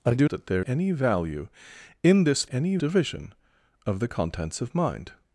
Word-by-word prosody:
I 120 -1 +3
do 145 +3 +5
that - - -8
there 95 -1 -1
any 170 - -1
value 85 - -1 0.5
in 185 +3 +7
this 145 -2 +3
any 165 +9 -1
division 155 0 -1 0.5
of 100 -2 -2
the 120 - -1
contents 80 -6 -5
of 125 -1 -6
mind. 175 -3 -2
130 Hz, 170 wpm, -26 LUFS, -, 0.5 s, in